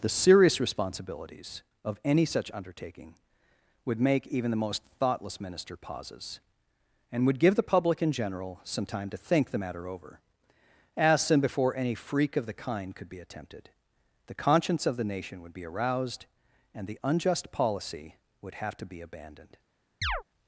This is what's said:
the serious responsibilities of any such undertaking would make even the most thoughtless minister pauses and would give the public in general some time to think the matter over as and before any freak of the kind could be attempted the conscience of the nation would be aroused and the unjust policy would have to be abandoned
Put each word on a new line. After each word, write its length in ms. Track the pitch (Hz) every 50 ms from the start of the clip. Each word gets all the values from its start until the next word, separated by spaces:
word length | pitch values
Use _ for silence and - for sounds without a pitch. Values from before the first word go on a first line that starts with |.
the 80 | - 110
serious 500 | - - - 185 185 202 190 160 - -
responsibilities 1040 | 127 - - - 98 92 87 - 92 92 82 73 82 82 - 87 87 - - - _ _ _ _ _
of 140 | 107 104 - -
any 220 | 143 143 160 165
such 260 | 151 - 127 101 - -
undertaking 640 | 101 92 95 90 - 95 85 - - - - - _ _ _ _ _ _ _ _ _ _ _ _ _ _
would 140 | 131 117 110
make 280 | 123 139 135 135 -
even 240 | - - 127 117 120
the 60 | 113
most 260 | 110 110 107 101 - _
thoughtless 560 | - _ _ 135 127 123 - 95 98 - -
minister 360 | 101 92 90 80 - - 90
pauses 640 | - - - 73 62 - - 57 58 - - - - _ _ _ _ _ _ _ _ _ _ _ _ _ _
and 140 | - 120 127
would 120 | 131 135 123
give 160 | 160 180 202
the 80 | 233 -
public 380 | - - 185 165 170 160 -
in 100 | 170 156
general 500 | 135 - 110 98 95 90 92 92 90 - -
some 220 | - - - 101
time 240 | - - 101 101 98
to 60 | -
think 340 | 95 - - 175 156 127 -
the 60 | -
matter 320 | 107 98 90 87 87 87
over 320 | 90 95 90 - - - - _ _ _ _ _ _ _ _ _ _ _ _ _ _ _
as 340 | - 160 156 160 143 - -
and 120 | 160 143
before 340 | 135 131 - 143 131 131 -
any 200 | 131 127 123 117
freak 400 | - - - - 143 147 139 -
of 100 | 147 120
the 80 | 110 104
kind 420 | - - 131 117 101 95 92 95
could 140 | - 95 90
be 100 | 92 90
attempted 500 | 85 _ - 76 71 _ - - _ - _ _ _ _ _ _ _ _ _ _ _
the 60 | - 113
conscience 500 | - - 147 147 170 - - 175 151 -
of 100 | 151 123
the 80 | 120 113
nation 380 | 104 101 95 92 - 104 90
would 120 | 85 85 85
be 120 | 92 87
aroused 640 | 82 85 98 117 127 127 127 131 123 - - - _ _ _ _ _ _ _ _ _ _
and 120 | 113 101
the 140 | 95 110 -
unjust 480 | - 131 151 170 - 185 175 - - -
policy 680 | - - 131 113 104 92 - - - 76 76 80 - _ _ _ _ _
would 120 | - 95 -
have 220 | - 107 107 -
to 80 | - 104
be 160 | 87 87 82
abandoned 560 | 85 80 - 80 76 78 76 73 80 _ - _ _ _ _ _ _ _ _ _ - - 762 605 - _ _ _ _